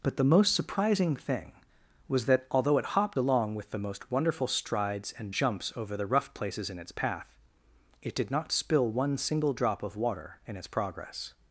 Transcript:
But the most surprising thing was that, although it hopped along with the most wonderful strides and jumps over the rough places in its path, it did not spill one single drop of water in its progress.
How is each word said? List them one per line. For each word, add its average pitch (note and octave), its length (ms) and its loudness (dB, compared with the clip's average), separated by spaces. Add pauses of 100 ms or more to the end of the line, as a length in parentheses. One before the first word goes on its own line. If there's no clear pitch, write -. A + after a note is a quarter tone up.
But C3+ 140 0
the C3+ 60 4
most E3+ 320 6
surprising G3 600 2
thing A2+ 380 -4 (540)
was B2+ 180 0
that, C3 260 4
although C3+ 260 4
it A#2 80 2
hopped G3+ 340 2
along B2 380 2
with G#2 160 -8
the G#2 80 -4
most G2+ 320 -6
wonderful C#3 360 0
strides G2+ 720 -2
and G2+ 160 -8
jumps A2+ 420 -2
over G#2 220 -6
the G2+ 100 -2
rough B2+ 260 0
places G2+ 360 -6
in F#2 100 -8
its F2 120 -14
path, - 460 -6 (640)
it - 140 -6
did A2 160 -2
not D#3 200 -4
spill C3+ 380 2
one C3+ 280 0
single D3+ 360 0
drop A2+ 300 -2
of G#2 140 -6
water G2 500 -4
in A2 80 -8
its F#2 120 -10
progress. - 680 -6 (180)